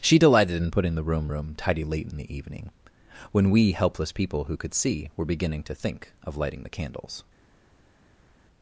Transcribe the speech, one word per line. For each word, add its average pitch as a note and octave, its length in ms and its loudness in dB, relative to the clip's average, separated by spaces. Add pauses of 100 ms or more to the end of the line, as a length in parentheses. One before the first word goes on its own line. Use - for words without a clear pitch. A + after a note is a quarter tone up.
She D#3+ 140 6
delighted A2 440 6
in E2+ 100 0
putting F2 240 0
the D#2+ 100 -2
room D#2 260 0
room D2+ 280 -6
tidy E2 260 -2
late D#2 260 -4
in D2+ 80 -8
the D2 200 -10
evening, - 340 -12 (640)
when G2 180 6
we G#2+ 220 6
helpless F2 400 -2
people D#2+ 320 -2
who D#2 120 -4
could - 160 -10
see D2+ 440 -4
were F#2 80 -4
beginning D#2 400 -2
to - 100 -8
think - 500 -8
of D2 140 -10
lighting D2 280 -4
the - 60 -16
candles. - 540 -10 (1400)